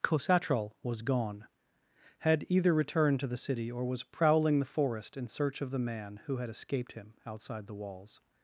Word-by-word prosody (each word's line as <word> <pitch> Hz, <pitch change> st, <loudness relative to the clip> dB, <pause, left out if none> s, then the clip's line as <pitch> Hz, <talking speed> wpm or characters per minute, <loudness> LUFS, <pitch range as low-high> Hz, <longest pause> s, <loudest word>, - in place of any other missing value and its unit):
Khosatral 155 Hz, -, +3 dB
was 120 Hz, -3 st, -3 dB
gone 115 Hz, -4 st, -1 dB, 0.7 s
had 160 Hz, -1 st, +3 dB
either 180 Hz, -1 st, +5 dB
returned 150 Hz, -2 st, +3 dB
to 135 Hz, -, -2 dB
the 125 Hz, 0 st, -4 dB
city 120 Hz, -3 st, -2 dB
or 125 Hz, +1 st, -3 dB
was 125 Hz, 0 st, -3 dB
prowling 155 Hz, +1 st, +4 dB
the 140 Hz, -, 0 dB
forest 130 Hz, -6 st, -2 dB
in 125 Hz, -3 st, -5 dB
search 140 Hz, +3 st, -2 dB
of 135 Hz, -2 st, -4 dB
the 135 Hz, -, -1 dB
man 110 Hz, -4 st, -5 dB
who 135 Hz, -3 st, -2 dB
had 125 Hz, -2 st, -4 dB
escaped 125 Hz, +3 st, -4 dB
him 110 Hz, -1 st, -14 dB
outside 110 Hz, -1 st, -8 dB
the 105 Hz, -, -11 dB
walls. 100 Hz, 0 st, -10 dB
125 Hz, 185 wpm, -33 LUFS, 110-145 Hz, 0.7 s, either